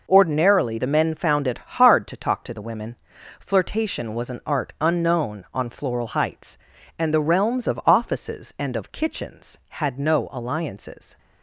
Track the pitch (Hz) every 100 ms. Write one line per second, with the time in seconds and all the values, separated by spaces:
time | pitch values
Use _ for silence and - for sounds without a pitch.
0 | - 190 175 151 180 202 123 113 127 151
1 | 160 156 165 147 131 117 - - 247 135
2 | 101 - - 101 - 110 107 110 110 117
3 | _ - - - - 196 175 220 220 -
4 | 117 113 120 123 - 139 - - 156 175
5 | 170 170 120 104 - - 120 - 139 120
6 | 117 156 110 - - - _ - - -
7 | 160 156 147 175 214 254 165 127 - 196
8 | 233 143 - - 87 - 143 117 98 -
9 | 320 - 73 - - - _ - 147 127
10 | 147 156 92 131 120 151 156 98 - -
11 | - - _ _